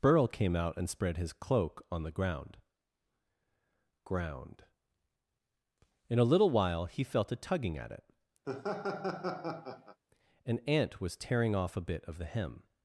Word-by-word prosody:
Burl 145 -1 +8
came 95 -5 +1
out 85 0 -1
and 90 0 -2
spread 90 -5 -1
his 85 -3 -3
cloak - - 0
on 85 -2 -3
the 80 - -6
ground 90 -4 -3 1.5
ground. 80 -8 -5 1.4
In 120 0 +3
a 120 - +9
little 185 - +8
while 90 - +3
he 135 - -2
felt 130 -1 0
a - - 0
tugging 115 - -2
at 65 - -10
it. - - -14 2.4
An 115 0 -1
ant 145 -8 +2
was 90 -2 -4
tearing 115 -4 +2
off 90 0 -1
a 85 - -5
bit - - -4
of 85 0 -11
the 90 - -7
hem. 80 - -6
95 Hz, 145 wpm, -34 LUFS, 85-120 Hz, 2.4 s, a